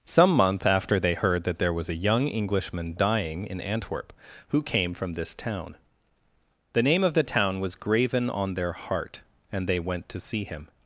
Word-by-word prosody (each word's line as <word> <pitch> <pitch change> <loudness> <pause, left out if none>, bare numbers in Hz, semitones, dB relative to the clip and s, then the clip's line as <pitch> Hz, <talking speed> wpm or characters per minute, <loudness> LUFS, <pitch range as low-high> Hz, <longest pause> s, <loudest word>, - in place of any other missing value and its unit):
Some 175 +3 +7
month 95 - +3
after 95 +1 +3
they 90 -2 +2
heard 90 -1 +1
that 90 -1 -3
there 85 -1 +2
was 85 -1 -4
a 85 - -3
young 110 - +2
Englishman 95 - -3
dying 100 -3 0
in 95 -3 -7
Antwerp 105 +3 -5 0.4
who 145 +1 +1
came 90 -11 +1
from 90 -1 -6
this 80 0 -5
town. - - -7 1.0
The 115 - +4
name 160 +8 +4
of 180 -3 +3
the 160 - +4
town 100 -7 +1
was 95 -1 -3
graven 120 +3 +1
on 100 -4 -3
their 90 -1 -2
heart, - - -6 0.3
and 95 -2 -4
they 90 -1 +2
went 90 0 -5
to - - -7
see 105 -2 +1
him. 80 -5 -11
95 Hz, 195 wpm, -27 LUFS, 90-115 Hz, 1.0 s, Some